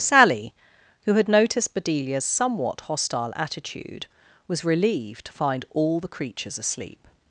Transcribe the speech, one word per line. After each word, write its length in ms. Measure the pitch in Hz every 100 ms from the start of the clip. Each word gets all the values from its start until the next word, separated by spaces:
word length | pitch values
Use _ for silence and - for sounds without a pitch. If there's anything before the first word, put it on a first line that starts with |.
Sally, 520 | - 277 226 113 104 _ _ _ _ _
who 80 | -
had 140 | 208 202
noticed 460 | 208 233 240 -
Bedelia's 520 | 196 175 151 131 135
somewhat 560 | - - 254 214 120 -
hostile 500 | - 151 - 127 117
attitude, 720 | - 156 - - - - - - _ _ _ -
was 180 | 165
relieved 600 | 165 165 214 175 107 113 -
to 40 |
find 320 | - 143 131 -
all 280 | - 156 165
the 80 | 180
creatures 500 | - 135 - - -
asleep. 500 | 107 - 87 - - _ _